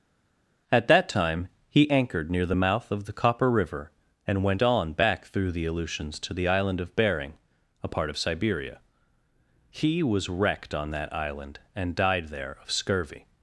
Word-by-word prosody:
At -, -, +5 dB
that -, -, +8 dB
time 85 Hz, +2 st, -1 dB, 0.2 s
he 150 Hz, 0 st, +6 dB
anchored 125 Hz, -, +1 dB
near 90 Hz, 0 st, +1 dB
the 95 Hz, +1 st, 0 dB
mouth 95 Hz, +5 st, +1 dB
of 100 Hz, 0 st, -3 dB
the 105 Hz, -, -10 dB
Copper 120 Hz, +3 st, +2 dB
River 80 Hz, -9 st, -1 dB, 0.3 s
and 100 Hz, -2 st, 0 dB
went 95 Hz, +1 st, +1 dB
on 115 Hz, -10 st, +3 dB
back -, -, +2 dB
through 95 Hz, -2 st, -2 dB
the 85 Hz, -1 st, -4 dB
Aleutians 80 Hz, -2 st, -5 dB
to -, -, -6 dB
the 90 Hz, -1 st, -1 dB
Island 95 Hz, 0 st, +1 dB
of 90 Hz, -1 st, -8 dB
Bering, 80 Hz, -10 st, +1 dB, 0.5 s
a -, -, -5 dB
part 75 Hz, -, -3 dB
of 75 Hz, 0 st, -6 dB
Siberia. 90 Hz, +6 st, -2 dB, 0.9 s
He 155 Hz, +3 st, 0 dB
was 100 Hz, -, 0 dB
wrecked 100 Hz, +3 st, -1 dB
on 75 Hz, 0 st, -4 dB
that 75 Hz, -1 st, -6 dB
island 70 Hz, -2 st, -6 dB, 0.2 s
and 90 Hz, -3 st, -4 dB
died 95 Hz, -4 st, +2 dB
there 70 Hz, -2 st, -9 dB
of -, -, -15 dB
scurvy. -, -, -2 dB
90 Hz, 175 wpm, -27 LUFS, 80-105 Hz, 0.9 s, that